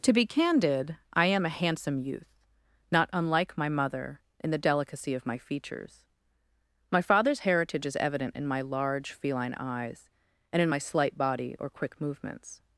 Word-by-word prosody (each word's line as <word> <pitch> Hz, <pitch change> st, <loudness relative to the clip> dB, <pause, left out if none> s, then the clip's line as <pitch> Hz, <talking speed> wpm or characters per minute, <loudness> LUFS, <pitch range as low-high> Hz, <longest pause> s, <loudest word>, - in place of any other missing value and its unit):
To 260 Hz, -, +7 dB
be 240 Hz, 0 st, +6 dB
candid, 210 Hz, -, +2 dB, 0.2 s
I 170 Hz, +1 st, +6 dB
am 195 Hz, -1 st, +3 dB
a -, -, +1 dB
handsome 160 Hz, -5 st, -1 dB
youth, 135 Hz, +1 st, -7 dB, 0.6 s
not 165 Hz, -1 st, +6 dB
unlike 170 Hz, 0 st, +1 dB
my 150 Hz, -3 st, -1 dB
mother 140 Hz, -1 st, -3 dB, 0.2 s
in 160 Hz, -, -2 dB
the 155 Hz, -, +1 dB
delicacy 145 Hz, -1 st, 0 dB
of 130 Hz, 0 st, -6 dB
my 115 Hz, -, -2 dB
features. 140 Hz, +2 st, -9 dB, 0.8 s
My 180 Hz, 0 st, +4 dB
father's 215 Hz, +10 st, +5 dB
heritage 170 Hz, -5 st, +2 dB
is 140 Hz, -, -4 dB
evident 140 Hz, -3 st, -1 dB
in 145 Hz, -, -5 dB
my 135 Hz, -1 st, -1 dB
large, 135 Hz, +1 st, -3 dB
feline 125 Hz, -3 st, -3 dB
eyes, 120 Hz, -2 st, -7 dB, 0.4 s
and 170 Hz, -, +2 dB
in 170 Hz, -2 st, +4 dB
my 140 Hz, -2 st, +1 dB
slight 145 Hz, 0 st, 0 dB
body 130 Hz, -2 st, -1 dB
or 145 Hz, -, -6 dB
quick 135 Hz, -, -7 dB
movements. 145 Hz, -2 st, -8 dB
145 Hz, 170 wpm, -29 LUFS, 135-170 Hz, 0.8 s, To